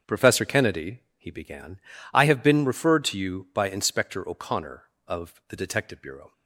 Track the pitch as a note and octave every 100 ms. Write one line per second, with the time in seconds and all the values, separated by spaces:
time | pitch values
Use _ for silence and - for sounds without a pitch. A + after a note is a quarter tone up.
0 | - G#2 B2+ - A2 C#3 A#2+ F2 E2 A#2+
1 | _ _ - D2 D2 D2 D2 F#2+ - -
2 | - B2 D3 C3+ D3 D3 C3+ - E3 D#3+
3 | - G2 F#2+ F#2 F#2+ - G2 F#2+ - -
4 | - G2 F2+ E2+ - G#2+ D2 B1+ _ _
5 | - F2 E2+ _ _ G2 F#2+ A2 - -
6 | C#2 C2+ - _